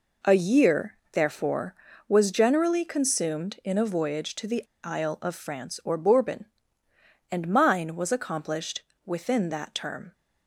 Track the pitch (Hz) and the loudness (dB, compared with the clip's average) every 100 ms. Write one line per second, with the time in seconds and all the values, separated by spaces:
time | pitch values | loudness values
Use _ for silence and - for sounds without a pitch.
0 | _ _ - 196 175 269 220 151 208 _ | _ _ 4 4 6 4 6 2 -4 _
1 | _ 180 151 - 151 139 180 _ - - | _ -2 -2 -2 -4 -4 -8 _ -20 -20
2 | _ 208 202 190 226 294 339 349 339 302 | _ 4 4 4 4 4 2 0 -2 -2
3 | 262 - 165 156 180 - 196 190 226 175 | 0 0 -2 -4 -6 -8 -2 0 0 0
4 | 151 147 156 - 208 240 - _ 170 156 | -2 -2 -6 -10 -6 -6 -6 _ -8 -4
5 | 156 160 180 170 - 139 156 - - 165 | -4 -4 -6 -8 -10 -10 -10 -10 -6 0
6 | 170 254 226 - - _ _ _ _ _ | 4 4 4 -8 -14 _ _ _ _ _
7 | _ _ _ 180 165 220 311 185 160 170 | _ _ _ -6 0 4 4 2 -2 -6
8 | 180 254 - 160 151 156 165 - _ _ | -4 -4 -4 -6 -4 -6 -6 -12 _ _
9 | - 170 - 247 170 156 - - 151 - | -8 -6 -2 0 0 -4 -8 -10 -10 -10
10 | 175 _ _ _ | -14 _ _ _